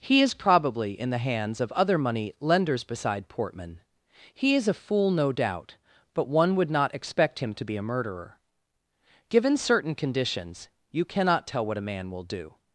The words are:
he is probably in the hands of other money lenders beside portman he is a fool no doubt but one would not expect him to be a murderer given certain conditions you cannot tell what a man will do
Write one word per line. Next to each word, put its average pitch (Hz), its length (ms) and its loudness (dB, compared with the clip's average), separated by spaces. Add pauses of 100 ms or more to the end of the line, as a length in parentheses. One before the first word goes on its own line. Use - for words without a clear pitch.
he 269 180 4
is 269 120 4
probably 120 640 2
in 127 120 -2
the 123 80 0
hands 113 420 -2
of 117 120 -2
other 190 260 2
money 113 400 -2
lenders 156 440 2
beside 104 460 -4
portman 87 520 -6 (520)
he 277 220 2
is 240 120 2
a 202 60 2
fool 202 380 0
no 147 200 2
doubt 107 460 -2 (380)
but 151 120 0
one 160 280 4
would 175 160 2
not 143 240 0
expect - 460 0
him 113 180 -4
to - 80 -8
be 107 120 -6
a 101 60 -4
murderer 104 560 -6 (920)
given 254 260 4
certain 180 400 0
conditions 117 720 -4 (240)
you 160 140 -2
cannot 185 420 0
tell 117 180 -2
what 104 120 -4
a 101 40 -6
man 95 300 -6
will 90 120 -10
do 87 320 -10 (180)